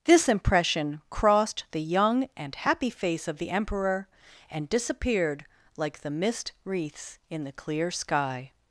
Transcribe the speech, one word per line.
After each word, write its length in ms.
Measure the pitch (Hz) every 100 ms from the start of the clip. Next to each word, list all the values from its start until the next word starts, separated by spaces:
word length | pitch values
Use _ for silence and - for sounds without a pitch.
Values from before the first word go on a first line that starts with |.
This 220 | - 339 -
impression 720 | 208 - 185 170 165 147 151 _
crossed 540 | - 214 208 214 - -
the 100 | 160
young 460 | 156 180 214 247 262
and 200 | - 143
happy 340 | - 262 320 247
face 380 | - 185 165 -
of 100 | 151
the 140 | 170
emperor, 560 | 180 214 202 190 190 196 _ - - -
and 180 | 156 147
disappeared 800 | 240 - 277 254 208 160 143 - _ _ -
like 240 | 151 -
the 80 | 147
mist 440 | 151 202 226 - _
wreaths 540 | - 190 151 - - - _
in 140 | 160
the 80 | 139
clear 400 | - - 151 170
sky. 600 | - - 151 139 127 131 _ _